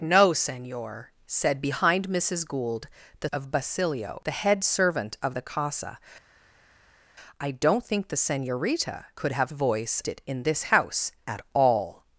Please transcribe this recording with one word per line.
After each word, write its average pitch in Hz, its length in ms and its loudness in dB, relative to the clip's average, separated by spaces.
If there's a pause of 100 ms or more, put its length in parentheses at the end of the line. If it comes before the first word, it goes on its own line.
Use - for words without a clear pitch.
"No, 180 300 6
senor," 123 760 -6 (160)
said 143 340 0
behind 175 480 2
Missus 180 340 -2
Gould 120 440 -4 (320)
the 151 120 -4
of 135 200 -6
Basilio, 143 720 -2
the 156 80 -4
head 202 320 2
servant 160 580 0
of 131 140 -2
the 127 80 -4
Casa. - 560 -6 (1400)
"I 143 140 -4
don't 160 340 2
think 202 220 -2
the 151 80 -4
senorita 135 1000 -2
could - 160 -2
have 131 220 -2
voice 120 560 -2
it - 180 -6
in 127 180 -6
this 151 280 0
house 139 400 2 (160)
at 107 140 -6 (120)
all." 113 520 2 (140)